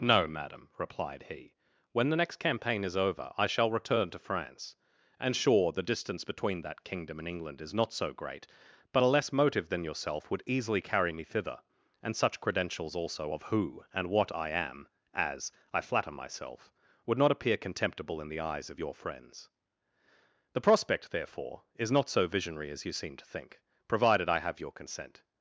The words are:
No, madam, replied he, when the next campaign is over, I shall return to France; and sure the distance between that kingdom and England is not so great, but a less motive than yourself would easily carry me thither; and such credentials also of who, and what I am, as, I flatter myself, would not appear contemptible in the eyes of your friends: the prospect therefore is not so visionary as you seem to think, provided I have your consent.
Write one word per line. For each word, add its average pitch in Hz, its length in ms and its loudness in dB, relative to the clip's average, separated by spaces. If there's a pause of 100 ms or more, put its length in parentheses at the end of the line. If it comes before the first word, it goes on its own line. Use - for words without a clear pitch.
No, 113 220 8
madam, 78 440 -8 (100)
replied 73 500 -6
he, 65 240 -12 (380)
when 123 180 2
the 156 60 2
next 170 220 -2
campaign 117 460 0
is 90 140 -2
over, 85 400 0
I 101 80 4
shall 113 240 2
return 113 400 0
to 82 100 -12
France; 78 560 -6 (440)
and 127 160 0
sure 101 360 6
the 90 120 -2
distance 98 400 -4
between 95 380 -4
that 78 220 -10
kingdom 80 360 -8
and 80 80 -8
England 80 340 -8
is 78 100 -10
not 110 220 2
so 80 180 -4
great, 67 360 -10 (460)
but 127 100 6
a 127 40 8
less 139 240 4
motive 135 380 2
than 87 160 -2
yourself 78 460 -6
would 95 160 -2
easily 113 340 0
carry 90 320 0
me 80 120 -8
thither; 82 340 -4 (440)
and 113 140 -4
such - 240 0
credentials 90 560 -2
also 80 380 -4
of 78 180 -6
who, 80 320 0 (100)
and 92 160 -4
what 101 280 2
I 80 140 -4
am, 71 360 -4 (280)
as, 73 360 -4 (240)
I 85 60 2
flatter 107 320 -2
myself, 65 600 -12 (320)
would 117 140 0
not 143 140 6
appear 117 240 2
contemptible 85 640 -4
in 76 80 -8
the 78 100 -6
eyes 76 320 -4
of 73 100 -12
your 76 140 -4
friends: 64 560 -12 (1040)
the 131 80 -2
prospect - 500 4
therefore 67 520 -6 (120)
is 113 160 -2
not 139 200 4
so 95 160 4
visionary 80 440 -4
as 73 140 -10
you 85 80 -4
seem 73 240 -8
to - 80 -18
think, - 380 -12 (240)
provided 107 420 4
I 82 120 2
have 85 200 -4
your 73 120 -8
consent. - 500 -14 (180)